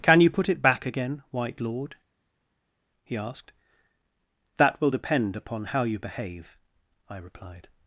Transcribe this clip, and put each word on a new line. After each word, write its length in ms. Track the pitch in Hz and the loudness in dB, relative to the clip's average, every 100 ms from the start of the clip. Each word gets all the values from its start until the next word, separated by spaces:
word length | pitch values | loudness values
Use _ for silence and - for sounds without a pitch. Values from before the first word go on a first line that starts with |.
"Can 180 | - 165 | 8 8
you 120 | 170 | 8
put 180 | - 190 | 4 -2
it 140 | 156 | 2
back 240 | 131 123 131 | 2 2 -4
again, 340 | 131 127 143 _ | -4 -6 -8 _
white 320 | 127 120 - | -6 -6 -6
lord?" 340 | 117 117 139 - _ _ _ _ _ _ _ _ _ _ | -6 -6 -10 -14 _ _ _ _ _ _ _ _ _ _
he 120 | _ 117 | _ -8
asked. 360 | 107 - - _ _ _ _ _ _ _ _ _ _ - | -6 -10 -20 _ _ _ _ _ _ _ _ _ _ 2
"That 240 | 143 - | 2 4
will 80 | 147 | -2
depend 460 | 127 - 147 104 101 | -2 -2 0 0 -4
upon 300 | - 110 | -8 -10
how 200 | 107 139 | -4 -4
you 160 | 120 104 | -2 -4
behave," 580 | 98 - 101 87 82 _ _ _ _ _ _ | -8 -8 -10 -12 -18 _ _ _ _ _ _
I 80 | 98 | -14
replied. 500 | 90 - 92 87 - _ | -14 -16 -16 -16 -20 _